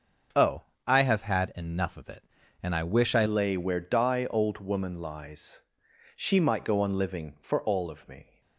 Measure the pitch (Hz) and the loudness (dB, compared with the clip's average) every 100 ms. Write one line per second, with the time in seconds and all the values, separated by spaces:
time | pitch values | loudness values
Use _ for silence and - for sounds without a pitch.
0 | _ _ _ 143 107 69 _ _ - 135 | _ _ _ 2 2 0 _ _ 2 4
1 | 135 110 104 95 92 - 85 85 90 - | 4 0 2 0 0 -4 -6 -2 -4 -6
2 | - - _ _ _ _ 90 82 85 110 | -16 -18 _ _ _ _ -4 -2 2 2
3 | 120 120 107 104 101 95 90 90 87 117 | 4 2 2 2 0 0 0 -2 0 2
4 | 123 127 127 110 107 101 95 98 92 87 | 2 0 -2 0 0 -2 -4 -4 -4 -6
5 | 82 76 73 76 - - _ _ _ _ | -8 -10 -12 -8 -8 -10 _ _ _ _
6 | - - - 190 151 113 - 104 101 95 | -20 -6 2 4 4 0 0 0 0 0
7 | 95 87 78 71 - 143 - 98 85 76 | -2 -4 -8 -14 -4 -2 0 -2 -4 -10
8 | - 67 - _ _ | -18 -20 -20 _ _